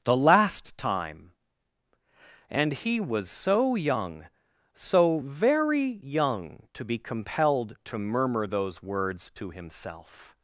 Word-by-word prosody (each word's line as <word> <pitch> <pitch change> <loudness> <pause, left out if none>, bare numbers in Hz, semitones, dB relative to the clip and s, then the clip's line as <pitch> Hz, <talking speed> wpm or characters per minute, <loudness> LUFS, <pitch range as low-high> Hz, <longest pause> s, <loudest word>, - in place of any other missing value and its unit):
The 125 0 +4
last 180 +9 +5
time! 85 -1 -5 1.2
And 150 +2 +1
he 230 +10 -2
was 110 - -3
so 240 +7 +1
young, 90 - -3 0.5
so 170 -3 +3
very 260 - +1
young 135 - -3
to - - -9
be 115 +1 -3
compelled 120 +2 -1
to 115 - -8
murmur 110 +1 -1
those 95 -4 -4
words 95 -2 -5
to 95 -4 -10
himself. 85 -2 -14
125 Hz, 115 wpm, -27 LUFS, -, 1.2 s, last